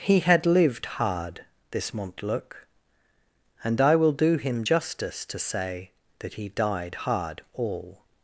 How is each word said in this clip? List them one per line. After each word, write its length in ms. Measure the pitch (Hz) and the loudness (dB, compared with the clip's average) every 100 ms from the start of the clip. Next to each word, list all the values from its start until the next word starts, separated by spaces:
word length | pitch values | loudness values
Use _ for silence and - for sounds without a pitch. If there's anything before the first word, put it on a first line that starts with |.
He 180 | - 196 | 4 4
had 260 | 180 170 170 | 6 4 6
lived 500 | 180 160 113 - - | 6 4 2 -10 -2
hard, 480 | 110 90 85 85 - _ _ | -2 0 -6 -10 -20 _ _
this 260 | 107 - | -6 -6
Montluc, 640 | 110 95 - 101 120 _ - _ _ _ _ _ _ _ _ _ _ 113 | -6 -8 -6 -4 -4 _ -20 _ _ _ _ _ _ _ _ _ _ -2
and 160 | 113 | 4
I 160 | 139 165 | 6 6
will 160 | 160 | 4
do 240 | 139 160 165 | 4 2 2
him 260 | 131 120 | -2 -4
justice 640 | 110 160 - - 92 - - | 0 0 -2 -8 -8 -8 -10
to 140 | 95 | -8
say 500 | - 101 92 90 95 _ _ _ | -6 -4 -4 -6 -12 _ _ _
that 160 | 98 - | -12 -8
he 140 | 101 | -8
died 440 | - 104 95 87 - - | -2 0 -2 -6 -6 -2
hard 360 | 107 82 78 _ | -2 -2 -8 _
all. 520 | - 113 90 87 92 _ _ | -6 -4 -4 -8 -18 _ _